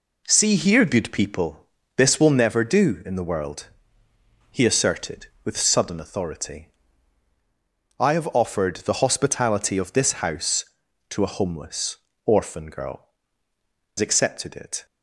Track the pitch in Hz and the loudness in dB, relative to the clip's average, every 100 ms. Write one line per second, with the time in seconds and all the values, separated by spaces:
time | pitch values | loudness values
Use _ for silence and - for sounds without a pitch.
0 | _ _ - - 214 196 170 233 185 120 | _ _ 0 2 4 2 4 4 4 2
1 | - - 98 - 82 76 _ _ _ - | 0 -2 -2 0 -4 -6 _ _ _ 2
2 | 135 - 156 135 113 117 113 190 180 85 | 2 6 4 6 4 2 2 4 2 0
3 | 92 92 87 82 73 73 - _ _ _ | -6 -6 -4 -4 -4 -10 -18 _ _ _
4 | _ _ _ _ _ - 113 - 101 85 | _ _ _ _ _ 2 2 4 0 -2
5 | - - - _ - - - - 101 85 | -10 -14 -16 _ -8 -2 0 0 0 -6
6 | 80 104 85 73 - 76 82 _ _ _ | -8 -8 -8 -8 -12 -12 -18 _ _ _
7 | _ _ _ _ _ _ _ _ _ _ | _ _ _ _ _ _ _ _ _ _
8 | 131 165 160 123 113 - 92 - - - | 0 0 0 0 0 0 -2 -2 -4 0
9 | 131 - 135 - 120 101 - 95 92 127 | 0 2 -2 0 0 0 -2 -4 0 0
10 | 131 - 87 82 - - - _ _ _ | 0 -2 -4 -4 -4 -4 -6 _ _ _
11 | _ - 95 - 95 80 69 - - - | _ -2 -2 -2 -4 -4 -10 -8 -8 -10
12 | _ _ - 104 - 82 80 - 67 67 | _ _ 2 2 2 -12 -12 -10 -10 -10
13 | _ _ _ _ _ _ _ _ _ - | _ _ _ _ _ _ _ _ _ -6
14 | 107 - 123 - - - - - - _ | -2 0 0 -2 -14 -14 -12 -14 -14 _